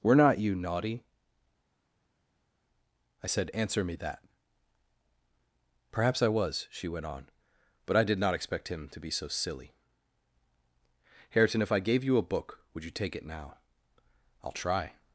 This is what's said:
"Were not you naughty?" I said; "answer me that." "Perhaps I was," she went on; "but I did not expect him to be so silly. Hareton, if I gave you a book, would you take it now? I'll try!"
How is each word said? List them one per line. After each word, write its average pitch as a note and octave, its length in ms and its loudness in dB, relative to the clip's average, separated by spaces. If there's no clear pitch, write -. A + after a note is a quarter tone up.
"Were A#2 120 6
not C#3+ 240 8
you G#2 160 0
naughty?" F2+ 480 -4
I E2+ 60 -8
said; F2+ 240 -2
"answer G#2+ 340 -2
me E2+ 120 -4
that." - 280 -8
"Perhaps B2 320 2
I A2+ 60 4
was," G2+ 420 0
she - 180 -8
went E2 160 -6
on; C#2 240 -10
"but F2+ 120 2
I A2+ 60 6
did G2+ 160 2
not F#2+ 160 2
expect - 340 -6
him D#2 200 -6
to - 120 -14
be D#2+ 100 -10
so - 160 -6
silly. C#2 480 -8
Hareton, A2 320 4
if G#2 100 0
I G2+ 80 2
gave A#2 240 0
you C3 120 4
a G2 160 0
book, - 280 -6
would D#2+ 120 -10
you E2 60 -12
take F#2 240 -6
it - 100 -10
now? D2+ 340 -12
I'll - 100 -8
try!" F2+ 420 -2